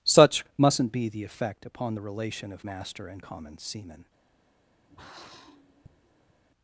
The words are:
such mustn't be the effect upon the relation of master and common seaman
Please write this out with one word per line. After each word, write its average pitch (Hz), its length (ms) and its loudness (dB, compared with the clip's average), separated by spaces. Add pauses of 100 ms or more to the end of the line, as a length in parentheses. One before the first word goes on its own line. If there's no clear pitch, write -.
such - 400 8 (140)
mustn't 135 340 4
be 120 180 -2
the 104 140 -8
effect 101 420 -6
upon 117 300 -6
the 104 80 -6
relation 107 500 -8
of 95 140 -14
master 98 440 -12
and 92 160 -14
common 76 380 -14
seaman 85 460 -14 (2500)